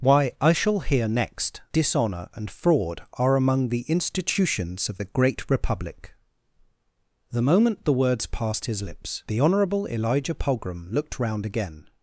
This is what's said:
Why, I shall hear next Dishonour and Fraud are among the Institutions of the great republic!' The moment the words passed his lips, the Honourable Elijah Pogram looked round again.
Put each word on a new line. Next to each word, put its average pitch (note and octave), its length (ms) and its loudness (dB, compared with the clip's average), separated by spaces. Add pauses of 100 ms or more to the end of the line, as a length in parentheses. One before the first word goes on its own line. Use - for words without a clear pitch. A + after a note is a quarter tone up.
Why, C#3 300 4 (100)
I D3+ 100 4
shall G#3 280 0
hear B2+ 280 2
next - 640 -2
Dishonour A2 600 0
and G#2 180 -8
Fraud G2+ 520 0 (160)
are C3 180 4
among C3 320 2
the A#2+ 160 -2
Institutions D#3+ 1040 0
of G2+ 120 -8
the G2 80 -4
great - 440 0
republic!' G2 640 -2 (1200)
The A#2+ 100 0
moment G3 420 2
the C3 160 2
words B2+ 280 2
passed - 380 -2
his G#2 180 -4
lips, - 420 -8
the A2 160 -2
Honourable G3 460 2
Elijah A#2+ 480 -2
Pogram F2+ 560 -4
looked C#3+ 260 -4
round A2 260 -4
again. G2 460 -6 (120)